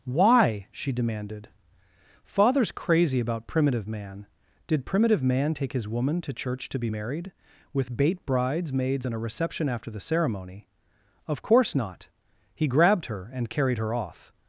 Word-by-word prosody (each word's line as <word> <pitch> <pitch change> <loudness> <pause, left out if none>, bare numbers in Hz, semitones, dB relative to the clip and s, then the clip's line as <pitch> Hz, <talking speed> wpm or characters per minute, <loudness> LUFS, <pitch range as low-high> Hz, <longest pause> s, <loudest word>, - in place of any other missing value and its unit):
"Why?" 155 - +5
she 140 - -4
demanded. 110 -4 -4 0.7
"Father's 240 +4 +3
crazy 165 -7 +2
about 115 -1 -3
primitive 140 -10 +1
man 100 -2 -8 0.4
did 150 -5 0
primitive 215 -1 +3
man 130 +4 +2
take 140 -4 -4
his 120 -6 -3
woman 130 +10 -1
to 140 - -6
church 125 +1 -5
to 135 - -4
be 120 -1 -2
married, 125 - -5 0.4
with 130 -3 -2
bait 160 +9 +1
brides 135 +4 -1
maids 130 0 -1
and 120 -3 -2
a - - -4
reception 145 +6 -2
after 115 -1 -5
the 105 -2 -9
ceremony? 100 - -2 0.6
Of 150 -3 -4
course 235 -4 +5
not. 110 -10 -4 0.5
He 155 - 0
grabbed 170 +7 +5
her 105 -1 -8
and 120 -3 -4
carried 130 -3 0
her 110 0 -2
off." 120 -2 -6
130 Hz, 160 wpm, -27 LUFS, 115-160 Hz, 0.7 s, Why